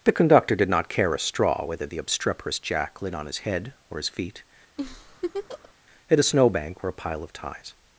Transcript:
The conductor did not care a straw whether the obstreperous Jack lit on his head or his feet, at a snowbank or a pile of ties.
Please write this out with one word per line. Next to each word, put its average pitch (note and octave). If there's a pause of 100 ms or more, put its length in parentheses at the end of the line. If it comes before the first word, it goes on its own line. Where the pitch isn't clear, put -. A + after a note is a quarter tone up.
The A#3
conductor D3
did F#2
not F2
care F2+
a C#2
straw -
whether D#2
the D#2+
obstreperous -
Jack -
lit F#2
on D2+
his C#2+
head G#2 (160)
or E2
his D#2
feet, - (1700)
at D3+
a C#3
snowbank F2+
or F#2+
a F2
pile D#2+
of D#2+
ties. - (240)